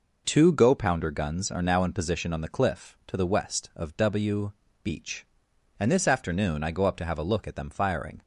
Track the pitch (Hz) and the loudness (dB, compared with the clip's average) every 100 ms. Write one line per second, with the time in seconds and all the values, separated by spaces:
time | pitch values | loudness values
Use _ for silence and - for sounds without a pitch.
0 | _ _ - 147 170 147 117 135 101 85 | _ _ 0 6 6 8 6 6 0 0
1 | 80 76 73 85 98 87 90 90 90 85 | -2 -4 -4 -4 -4 -2 2 2 2 -2
2 | 82 85 87 82 78 - 127 - - _ | -2 -2 -2 -6 -6 0 0 -2 -14 _
3 | - 92 90 98 - - - - 80 - | -10 -4 0 0 -2 -8 -10 -10 -10 0
4 | 107 101 104 104 104 - _ _ - - | 0 0 -2 -2 -4 -10 _ _ -8 -8
5 | - - _ _ _ _ _ _ 104 185 | -10 -14 _ _ _ _ _ _ 0 2
6 | 165 131 - 87 104 76 78 82 95 - | 2 0 0 -2 0 -2 -2 0 0 0
7 | 85 78 80 107 - 76 71 - 98 82 | -6 -4 -2 -2 -4 -10 -10 -2 -2 -2
8 | - - | -6 -14